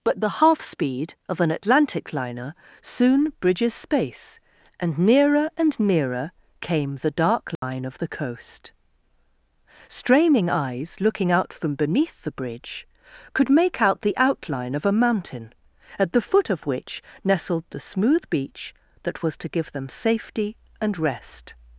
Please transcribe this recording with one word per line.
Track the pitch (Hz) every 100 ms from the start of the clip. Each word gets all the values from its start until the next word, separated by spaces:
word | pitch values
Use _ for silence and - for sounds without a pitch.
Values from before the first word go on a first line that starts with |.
But | - 185
the | 208 -
half | 320 320
speed | - - 143 127 160 - -
of | -
an | 165
Atlantic | 160 202 269 294 - -
liner | 147 123 123 127 - - -
soon | - - 247 277 302 -
bridges | 180 185 233
space, | - - 285 131 - - - _ _ _ -
and | 175 147
nearer | 190 262 285 294 302 -
and | 320 -
nearer | 208 170 135 123 151 _ _ _
came | - 165 139 139
the | 156
dark | 143 165 226 -
line | - 131 131
of | 127 -
the | 165
coast. | - 131 120 - - - _ _ _ _ _ _ _ _ _ _ - -
Straining | - - 269 339 269 170
eyes | 160 135 123 156 -
looking | 202 - 180
out | 180 -
from | - 156
beneath | 139 151 208 320 -
the | 156 -
bridge, | 127 117 - - - _ - - -
could | - 277
make | 285 349 -
out | 214 -
the | 208 -
outline | 262 - - 131 123 143
of | 202
a |
mountain, | 208 240 220 - 127 113 _ _ _ _ -
at | 196
the | 247
foot | - 392 -
of | 180 -
which | 131 - - - -
nestled | 190 190 - 165 -
the | -
smooth | - 190 220 330 -
beach | 143 135 - - _ _ _
that | 175 -
was | 165 -
to | 156
give | 170 160
them | 139 135
safety | - 226 226 - - 208 - _ _
and | 214 180
rest. | 156 123 - - - - -